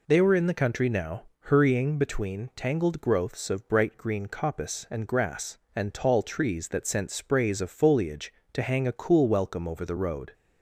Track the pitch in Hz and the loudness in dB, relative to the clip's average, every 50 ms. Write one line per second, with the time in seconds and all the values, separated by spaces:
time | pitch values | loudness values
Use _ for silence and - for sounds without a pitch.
0 | _ - 147 170 185 196 190 180 170 180 170 - 143 120 120 - 123 127 113 95 | _ 4 4 4 6 4 4 4 2 0 0 2 0 0 2 0 0 0 2 0
1 | 82 78 82 123 - - _ _ _ - 147 143 147 135 127 120 131 143 151 143 | -2 -2 -8 -10 -10 -18 _ _ _ 4 6 6 6 6 4 2 0 0 0 0
2 | 139 - - - 107 95 95 98 117 131 _ - - 127 147 165 170 170 160 151 | -2 -2 0 -4 -2 -2 -4 -6 -8 -10 _ -6 -4 -2 0 0 0 0 -2 0
3 | - 123 110 90 87 - - - - - 98 98 _ _ 107 110 110 110 _ - | 0 2 2 2 2 -2 -6 -10 -4 -4 -4 -4 _ _ 2 2 2 2 _ -8
4 | - 113 107 101 98 95 - - - 151 - - 76 - - - - _ 120 113 | -6 -6 -4 -4 -6 -10 -6 -4 -4 -4 -4 -4 -8 -8 -8 -12 -10 _ -6 -6
5 | 107 - 123 127 113 85 69 - - - - _ _ _ _ 110 101 101 - - | -4 -2 0 0 0 -2 -4 -10 -12 -14 -14 _ _ _ _ -4 -4 -4 -6 -2
6 | - 135 127 110 - - - - 156 120 87 82 82 - - 87 - - - 107 | 0 2 2 2 0 -2 -4 -2 -2 -2 -2 -4 -6 -6 -6 -6 -4 -2 -4 -4
7 | 95 - - - - _ 139 131 120 107 98 98 95 87 - - 151 156 151 123 | -4 -4 -8 -12 -4 _ 0 2 2 0 0 -2 -4 -6 0 2 4 4 4 4
8 | 92 78 76 73 - - _ _ _ _ - - 117 120 131 135 131 127 - - | 0 -2 -6 -10 -14 -16 _ _ _ _ -6 -6 -4 -2 -2 -2 -2 -4 -4 -6
9 | - - 175 160 139 113 107 98 95 - - 90 85 85 82 - 90 82 85 87 | 0 2 4 4 6 4 2 0 0 -2 -6 -8 -6 -6 -6 -8 -6 -6 -4 -4
10 | 95 87 80 69 64 - - _ _ _ _ _ | -2 -4 -4 -6 -10 -14 -18 _ _ _ _ _